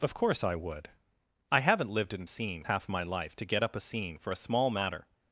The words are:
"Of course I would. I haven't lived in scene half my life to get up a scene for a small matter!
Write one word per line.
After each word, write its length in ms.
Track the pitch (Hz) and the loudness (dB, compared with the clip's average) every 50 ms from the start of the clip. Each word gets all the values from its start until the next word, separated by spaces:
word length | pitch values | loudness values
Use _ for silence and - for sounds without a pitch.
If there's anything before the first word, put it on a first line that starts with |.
"Of 120 | 156 135 - | 0 -2 0
course 300 | - 233 226 147 - - | 2 2 2 2 2 2
I 120 | 95 87 | 0 0
would. 340 | 82 85 85 78 76 - - - _ _ _ _ _ _ _ _ _ _ _ | 0 -4 -6 -8 -8 -12 -16 -20 _ _ _ _ _ _ _ _ _ _ _
I 80 | 143 135 | 4 6
haven't 320 | 131 170 220 196 143 101 | 6 6 4 4 2 0
lived 220 | 104 107 104 - 107 | 0 0 0 0 -4
in 120 | 92 90 | -8 -6
scene 380 | - - - 113 104 90 82 78 | -10 -6 -4 -4 -4 -4 -6 0
half 240 | - 104 95 - - | 0 0 0 0 -2
my 140 | 95 90 | -2 -2
life 340 | 87 87 92 90 82 78 - | 0 0 -2 -2 -4 -6 -8
to 80 | - 113 | -10 -4
get 180 | 92 107 104 | 0 2 2
up 140 | 110 113 - | 2 2 0
a 40 | 104 | -6
scene 380 | - - - 113 101 87 80 - | -6 -4 -6 -4 -4 -6 -8 -8
for 140 | - 98 | -6 -6
a 40 | 92 | -4
small 320 | - - - 117 120 131 131 | -4 -2 0 2 2 2 2
matter! 380 | 110 98 98 95 87 82 82 _ _ _ _ _ | 2 0 0 -2 -4 -6 -12 _ _ _ _ _